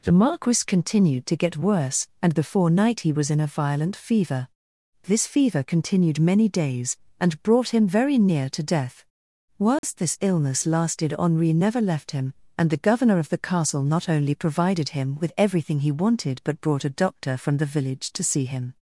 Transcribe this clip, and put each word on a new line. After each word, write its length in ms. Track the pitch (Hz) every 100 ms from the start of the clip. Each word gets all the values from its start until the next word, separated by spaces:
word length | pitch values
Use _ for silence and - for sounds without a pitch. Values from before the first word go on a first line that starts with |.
The 80 | -
Marquis 520 | 175 247 339 247 233
continued 600 | - 185 - 220 180 127 -
to 80 |
get 260 | 160 175 151
worse, 460 | 180 196 135 - - _
and 100 | 175
before 380 | 151 147 202 170
night 300 | 170 220 226
he 100 | 165
was 160 | 147 147
in 100 | 151
a 60 |
violent 500 | 151 - 143 143 160
fever. 520 | 202 - 226 175 131 127 _ _ _ _ _
This 240 | - 220 -
fever 340 | 285 262 147
continued 580 | 131 165 - 190 170 151
many 300 | 165 196 220
days, 480 | 180 147 123 123 - - _
and 200 | 180 156
brought 260 | - 240 240
him 180 | 233 208
very 300 | 202 269 269
near 320 | 196 156 131
to 140 | -
death. 420 | 151 165 127 - _ _ _ _ _ _
Whilst 360 | 202 294 -
this 220 | - 160 -
illness 460 | 190 175 143 131
lasted 480 | 160 165 165 - 156 147
Henri 340 | 175 160 165
never 280 | 160 196 240
left 300 | 202 156 -
him, 220 | 139 131 - - -
and 140 | 170
the 140 | 151
Governor 340 | 208 240 247 185
of 100 | 151
the 80 | 175
castle 460 | - 180 156 143
not 260 | 139 160 -
only 240 | 156 143
provided 560 | 143 165 147 180 185 143
him 300 | 143 131 147
with 120 | 165 -
everything 440 | 208 185 - 147
he 100 | 147
wanted, 500 | 147 208 233 139 127
but 180 | - -
brought 240 | 156 139
a 40 | 147
doctor 480 | 139 185 _ 135 131
from 200 | - 143
the 120 | 147
village 420 | 147 131 135 -
to 100 | -
see 220 | 143 151
him. 280 | 127 131 127 - _